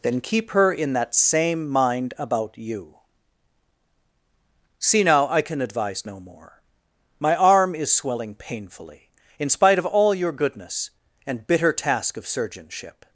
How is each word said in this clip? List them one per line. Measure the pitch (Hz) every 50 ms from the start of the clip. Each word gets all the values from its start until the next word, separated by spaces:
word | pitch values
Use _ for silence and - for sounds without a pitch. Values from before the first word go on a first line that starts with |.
'Then | - 127 120 127
keep | - - 214 226 220 226
her | - 196 196 190 175
in | - 156 139 131
that | 123 120 - -
same | - - - - 156 160 170 170 165 156 147
mind | 135 131 131 123 123 127 127 123 -
about | - 147 117 127 113 110 104 _
you. | 117 113 110 113 101 87 78 - _ _ _ _ _ _ _ _ _ _ _ _ _ _ _ _ _ _ _ _ _ _ _ _ _ _ _ _ _ _ _ _ _ _ _ _ _
See | - - - 220 196
now, | 170 156 143 143 127
I | 156 160
can | 151 - 160 139
advise | 127 110 - 120 107 101 95 - -
no | 104 98 95
more. | 90 90 - 78 80 - - _ _ _ _ _ _ _ _ _ _ _ _ _
My | 147 151 170
arm | 165 185 185 196 190 190 185 175
is | 156 151 - -
swelling | - - 135 123 117 113 107 101
painfully, | _ - - 135 110 101 90 - - - 78 76 - _ _ _ _ _ _ _
in | _ 147 143
spite | - - 196 190 196
of | 180 170
all | 175 - 208 208 208 196
your | 185 180 170
goodness, | 147 131 147 135 - 110 92 85 - - - - _ _ _ _ _ _ _
and | 139 127 117 107
bitter | - 170 160 165 165
task | - - - 147 131 113 - - -
of | 110 101
surgeonship. | - - 135 120 85 - 92 82 78 - - - 85 _ _ - _ _